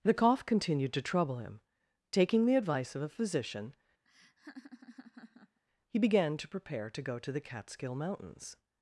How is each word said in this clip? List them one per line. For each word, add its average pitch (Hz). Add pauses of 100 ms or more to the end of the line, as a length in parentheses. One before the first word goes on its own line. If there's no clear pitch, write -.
The 214
cough 233
continued 147
to 139
trouble 147
him. 110 (500)
Taking 220
the 254
advice 156
of 139
a 151
physician, 139 (2250)
he -
began 196
to -
prepare 110
to -
go 123
to 135
the 139
Catskill -
Mountains. 151 (240)